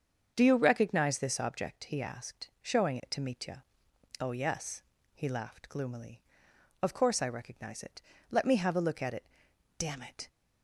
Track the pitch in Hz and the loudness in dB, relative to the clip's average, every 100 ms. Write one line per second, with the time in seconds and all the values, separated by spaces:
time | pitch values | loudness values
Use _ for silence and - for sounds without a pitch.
0 | _ _ _ - 254 254 - 233 208 175 | _ _ _ 6 8 8 6 6 4 4
1 | 147 135 135 - 120 - - _ - 147 | 2 0 -2 -2 -4 -4 -8 _ -8 -6
2 | 120 117 - - - _ - 240 175 123 | -6 -8 -14 -16 -20 _ 0 2 2 -2
3 | - - 131 120 - 131 _ _ _ _ | -6 -6 -4 -6 -12 -14 _ _ _ _
4 | _ - 127 123 147 - - - _ _ | _ -6 -4 -2 -2 -4 -8 -12 _ _
5 | _ _ 143 123 107 - - 143 131 120 | _ _ -4 -4 -6 -14 -12 -6 -6 -8
6 | 117 117 _ _ _ _ _ _ 185 - | -14 -18 _ _ _ _ _ _ -4 2
7 | 247 - 127 120 - - 110 214 - - | 2 2 -2 -4 -12 -14 -14 -12 -14 -18
8 | _ - _ 226 - 247 180 175 165 - | _ -20 _ 0 4 4 4 2 0 -2
9 | 131 120 _ _ _ _ _ _ 160 139 | -6 -6 _ _ _ _ _ _ -8 -8
10 | 120 - - _ _ _ | -12 -16 -18 _ _ _